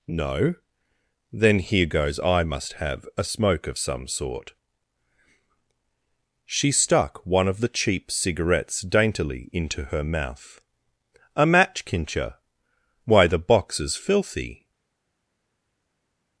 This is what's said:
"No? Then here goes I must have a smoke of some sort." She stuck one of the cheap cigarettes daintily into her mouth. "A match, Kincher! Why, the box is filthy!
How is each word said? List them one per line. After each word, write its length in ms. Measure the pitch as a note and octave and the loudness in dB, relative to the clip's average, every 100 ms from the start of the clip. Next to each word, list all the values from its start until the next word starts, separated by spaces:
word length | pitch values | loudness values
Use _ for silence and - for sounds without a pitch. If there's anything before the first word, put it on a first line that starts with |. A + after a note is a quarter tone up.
| - | -6
"No? 480 | E2 C#2+ C#2 C#3 F3 _ _ _ _ _ _ _ | -4 -4 0 -2 -2 _ _ _ _ _ _ _
Then 280 | A2 A2 G#2 | 2 4 4
here 260 | E2+ G2+ | 2 2
goes 340 | E2+ D#2+ D2 C#2+ | 2 0 -2 -2
I 240 | E2+ F2+ | 2 2
must 300 | E2 C#2 - | 0 -4 -8
have 340 | - D2+ B1+ - - | -8 -6 -6 -8 -8
a 60 | |
smoke 440 | - - G#2+ E2 - | -6 0 0 0 -4
of 120 | C2 | -8
some 300 | - B1+ B1+ | -6 -6 -8
sort." 460 | - C2+ A#1+ - _ _ _ _ _ _ _ _ _ _ _ _ _ _ _ _ _ _ _ - | -8 -6 -8 -14 _ _ _ _ _ _ _ _ _ _ _ _ _ _ _ _ _ _ _ -8
She 260 | - D3 | -2 0
stuck 540 | - - E3 D2 - F2 | 0 2 2 2 -6 2
one 220 | F#2 F#2+ | 2 4
of 120 | F#2+ | 0
the 80 | A#2 | -4
cheap 420 | - - F#2 - | -2 -2 -2 -4
cigarettes 720 | - G2 E2 E2+ E2+ - - | -4 -4 -2 2 2 0 -10
daintily 680 | F#2 G#2+ A2 - D#2 B1 - | 0 2 2 0 -6 -6 -8
into 340 | F2+ E2 - C#2 | -6 -6 -6 -4
her 160 | D#2+ | -4
mouth. 580 | D2+ D#2+ C2+ B1+ - - _ _ _ _ _ _ _ - | -2 -4 -6 -10 -20 -20 _ _ _ _ _ _ _ 0
"A 100 | D#3 | 4
match, 400 | F3 F#3+ - - | 4 2 -2 -6
Kincher! 500 | E2+ D#2+ - A#1+ - _ _ _ _ _ _ | -6 -4 -4 -6 -10 _ _ _ _ _ _
Why, 240 | - G#2+ G#2 | 4 6 6
the 100 | F2 | 4
box 420 | E2+ A2+ - - | 4 4 4 -8
is 160 | C#2+ - | -6 -6
filthy! 680 | - G3+ - - A#1+ - _ _ _ _ _ _ _ _ _ _ _ _ _ _ _ _ _ _ | 0 0 0 -8 -10 -12 _ _ _ _ _ _ _ _ _ _ _ _ _ _ _ _ _ _